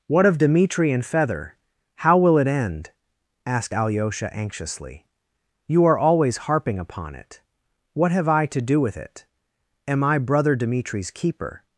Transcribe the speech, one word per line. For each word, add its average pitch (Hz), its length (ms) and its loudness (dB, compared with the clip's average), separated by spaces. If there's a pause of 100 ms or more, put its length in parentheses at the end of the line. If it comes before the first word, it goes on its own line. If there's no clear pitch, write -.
"What 175 180 4
of 190 120 4
Dmitri 160 540 2
and 123 140 -2
feather? 113 520 -2 (380)
how 170 220 4
will 175 200 6
it 139 100 4
end?" 104 440 -4 (540)
asked 123 300 -4
Alyosha 107 600 -4
anxiously. 78 720 -10 (640)
"You 170 180 4
are 160 120 4
always 151 400 2
harping 131 420 -4
upon 82 360 -10
it! - 260 -20 (520)
What 170 180 0
have 175 160 0
I 156 200 2
to 139 140 -4
do 135 180 0
with 117 160 -2
it? - 300 -16 (600)
Am 139 160 0
I 147 140 0
brother 143 380 0
Dmitri's 117 560 -4
keeper?" - 520 -6 (140)